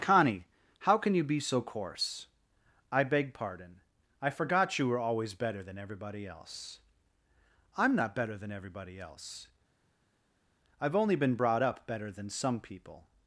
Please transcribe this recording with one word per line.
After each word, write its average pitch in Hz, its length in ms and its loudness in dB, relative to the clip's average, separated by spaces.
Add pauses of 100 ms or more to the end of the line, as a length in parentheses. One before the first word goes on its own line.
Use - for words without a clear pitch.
"Connie, 143 460 6 (320)
how 202 180 4
can 214 160 2
you 175 100 4
be 147 160 0
so 131 220 0
coarse?" - 640 -8 (680)
"I 135 120 4
beg 139 320 0
pardon. 90 460 -10 (380)
I 139 120 0
forgot 180 480 0
you 139 80 2
were 120 100 2
always 113 380 -2
better 107 260 -4
than 95 160 -12
everybody 101 480 -10
else." - 540 -14 (960)
"I'm 247 180 4
not 113 200 0
better 110 200 -2
than 104 160 -10
everybody 95 480 -10
else. - 480 -14 (1300)
I've 147 140 0
only 208 200 6
been 135 200 4
brought 117 260 4
up 123 240 0
better 107 260 -6
than 101 200 -8
some 123 280 -2
people. 85 480 -16 (180)